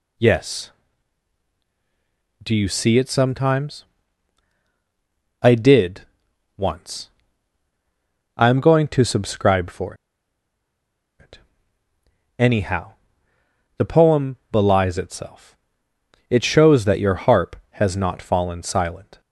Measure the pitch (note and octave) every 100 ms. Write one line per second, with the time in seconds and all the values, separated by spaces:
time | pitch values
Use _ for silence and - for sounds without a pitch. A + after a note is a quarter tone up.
0 | _ _ A2+ E2 - - - _ _ _
1 | _ _ _ _ _ _ _ _ _ _
2 | _ _ _ _ - G#2+ G2 - A#2 A#2
3 | C3 - C3 B2+ C3+ C3+ D3 - _ _
4 | _ _ _ _ _ _ _ _ _ _
5 | _ _ _ _ B2 A#2+ B2 C3+ F2+ F#2+
6 | _ _ _ _ _ - F#2+ D#2+ - -
7 | - _ _ _ _ _ _ _ _ _
8 | _ _ _ - A#2+ C3 D#3+ D#3+ D3+ -
9 | A#2+ G#2+ G2 - G#2 F#2+ F2+ - G2 -
10 | _ _ _ _ _ _ _ _ _ _
11 | _ _ _ - _ _ _ _ _ _
12 | _ _ _ - B2 A2+ F2 F2+ - _
13 | _ _ _ _ _ _ _ _ G#2+ D#3
14 | E3 D3+ C3+ B2+ _ A2 G2+ F#2+ F#2+ F2+
15 | F2 - - - _ _ _ _ _ _
16 | _ _ _ A#2+ - - D#3 C#3 G2+ G2
17 | G2+ F#2 - A2 E2+ - _ - G2+ F#2+
18 | F#2 - - F#2 F2+ E2+ - G2 E2+ F2
19 | - - _